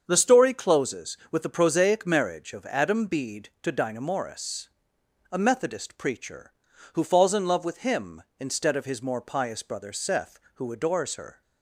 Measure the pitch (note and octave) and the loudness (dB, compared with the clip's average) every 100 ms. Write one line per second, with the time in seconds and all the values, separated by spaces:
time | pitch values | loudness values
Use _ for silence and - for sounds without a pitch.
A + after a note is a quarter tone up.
0 | - F3 - B3 C4 B3+ - D3+ C3 F#2 | 2 0 8 8 8 2 4 4 4 -6
1 | D#2+ - - D#3+ D#3 - E3+ D3+ F#3+ G#3+ | -12 -16 -4 -4 -4 2 2 4 4 2
2 | F3 D#3+ G#2+ D#2+ - G#2 - C3+ D#3 A3 | 2 0 0 -6 -12 -14 -6 -2 0 0
3 | G#3 D#3+ A#2+ G#2 G#2 _ - C3+ A#2+ A2 | 0 -2 -4 -10 -16 _ -6 -2 -4 -4
4 | D3 F#3+ E2+ - - - - _ _ _ | -6 -4 -6 -10 -10 -10 -14 _ _ _
5 | _ _ _ F3+ G#3+ B3+ C3 A2 - - | _ _ _ 0 2 2 -4 -8 -14 -6
6 | D3+ A2+ - C#2 - _ _ _ - - | -6 -6 -12 -16 -18 _ _ _ -8 -4
7 | D3+ F3+ F#3 G#3 F3+ F3 E3+ - B3+ G#3 | 2 4 4 2 0 0 -2 -6 -4 -4
8 | F#2+ D#2+ - _ C3+ - D#3+ C#3 C3 A#2+ | -6 -16 -20 _ -8 -2 0 -2 -6 -8
9 | C3 B2 - C#3+ B2 A2 - G#2 G2+ - | -4 -6 -4 -4 -4 -6 -10 -10 -8 -8
10 | - E3+ - _ _ _ B2+ A2+ D#3+ F3+ | -4 -4 -4 _ _ _ -8 -4 -2 -2
11 | C#3 - C2 - _ _ | -4 -8 -12 -20 _ _